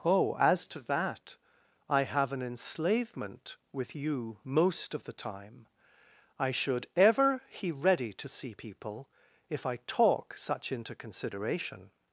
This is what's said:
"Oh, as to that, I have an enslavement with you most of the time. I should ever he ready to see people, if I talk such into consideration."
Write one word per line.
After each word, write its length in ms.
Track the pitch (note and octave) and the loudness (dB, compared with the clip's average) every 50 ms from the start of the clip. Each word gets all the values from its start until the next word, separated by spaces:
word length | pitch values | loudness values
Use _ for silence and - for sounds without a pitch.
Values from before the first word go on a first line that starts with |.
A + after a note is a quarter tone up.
| - | 4
"Oh, 320 | E3 F#3+ G3 D3+ A2 - - | 4 4 4 4 2 2 4
as 260 | C3 D3 F3+ F3+ - | 6 4 4 4 0
to 120 | - - D3 | -10 -12 -12
that, 540 | A#2 A2+ C#3+ D#3 F#3 F3 A2 - _ - - _ _ _ _ _ _ _ _ _ _ | -4 -2 -2 0 0 -2 -4 -8 _ -18 -18 _ _ _ _ _ _ _ _ _ _
I 160 | - D3 C#3 C#3 | 0 2 2 2
have 280 | - - C#3+ C#3 B2 | 2 0 0 0 0
an 100 | C#3 C3 | -2 -4
enslavement 1160 | B2+ B2 B2 A#2 - - - - D#3 F3+ G#3+ A#3+ A#3+ - - C3+ A2 G2 - - _ - - _ _ _ | -4 -6 -6 -8 -8 -10 -4 -2 2 2 2 2 0 -4 -6 -6 -6 -6 -8 -12 _ -16 -16 _ _ _
with 240 | - C3+ B2 - - | -6 -6 -6 -4 -6
you 420 | D3+ C#3 D#3 D3 B2+ A#2 A2+ G#2+ - _ | -4 -2 -2 -2 -2 -4 -6 -8 -10 _
most 500 | C3 C3+ D3+ E3+ F#3 E3+ - - - - | 0 4 4 4 4 2 -2 -8 -6 -8
of 80 | C3 - | -8 -8
the 100 | - - | -10 -12
time. 540 | - - A2+ G2 G2 G2+ G#2+ A#2+ B2 A2+ _ _ _ _ _ _ _ _ _ _ _ _ _ _ - | -8 -8 -8 -8 -10 -14 -16 -18 -20 -20 _ _ _ _ _ _ _ _ _ _ _ _ _ _ -2
I 120 | C#3 C3 | -2 0
should 360 | B2+ - - C#3+ B2+ B2 A2 _ _ | 0 -2 0 0 0 0 -2 _ _
ever 480 | E3+ F#3+ G#3+ G#3+ C4+ C4+ C4+ C4+ B3+ - _ | 8 8 8 8 6 4 2 2 0 -8 _
he 220 | - - - F3 | -12 -4 -4 -4
ready 400 | D3+ C3+ C#3 F#3 F#3 C#3 B2+ A2 G2 | -4 2 2 2 4 4 0 -6 -6
to 140 | - - | -8 -10
see 280 | G#2 - - - B2+ G#2 | -10 -10 -8 -10 -10 -10
people, 560 | - - A2 F#2+ _ - A2 G#2 A#2 C#3 _ _ _ _ _ _ _ _ _ | -10 -12 -14 -14 _ -8 -8 -8 -8 -12 _ _ _ _ _ _ _ _ _
if 180 | D#3 C3+ - | -6 -2 -2
I 100 | C3+ B2 A#2 _ | -4 -4 -4 _
talk 500 | - - - A#3 G3 C#3 - - _ - | -6 2 6 6 6 6 4 0 _ -14
such 340 | - - - C#3+ B2+ - - | -12 -4 -4 -4 -4 -2 -6
into 240 | C3+ A#2 A2+ - A#2+ | -6 -4 -6 -8 -10
consideration." 960 | - - A2+ G2 - - B2 - G2 G#2 A2+ D#3 F3 - - - - F#2 G2 _ _ _ _ | -10 -12 -12 -10 -6 -6 -6 -4 -4 -2 -2 -2 -4 -4 -8 -10 -12 -18 -20 _ _ _ _